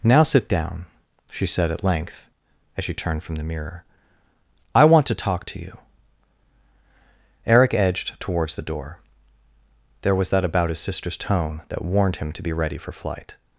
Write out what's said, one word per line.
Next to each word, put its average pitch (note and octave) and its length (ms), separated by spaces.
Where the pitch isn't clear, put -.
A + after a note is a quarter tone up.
"Now B2 200
sit - 260
down," E2 380
she - 160
said E2+ 240
at E2 140
length, E2 460
as F#2+ 80
she E2+ 80
turned D#2+ 280
from D#2+ 140
the D#2 80
mirror. D#2+ 400
"I C3+ 120
want D#3+ 220
to A2 80
talk F2+ 300
to - 140
you." E2 180
Eric A#2+ 280
edged F#2+ 440
towards E2+ 380
the E2 60
door. D#2 380
There G2 160
was F#2 140
that F#2+ 160
about E2+ 240
his E2 100
sister's - 380
tone D#2 500
that - 160
warned F#2+ 340
him D2+ 140
to - 100
be E2 120
ready D#2 240
for - 160
flight. - 420